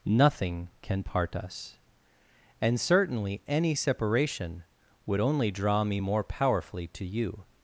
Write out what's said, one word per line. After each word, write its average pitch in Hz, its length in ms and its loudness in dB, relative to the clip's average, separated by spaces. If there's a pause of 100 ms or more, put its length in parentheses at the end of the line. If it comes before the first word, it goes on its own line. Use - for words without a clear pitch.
Nothing 95 640 2 (120)
can 95 220 -2
part - 320 0
us; - 420 -10 (800)
and 117 220 2
certainly 120 680 2
any 156 280 0
separation 110 880 -2 (420)
would 101 160 0
only 127 300 2
draw 104 340 0
me 101 160 0
more 101 280 0
powerfully 95 640 -2
to - 160 -8
you. 98 400 -4 (180)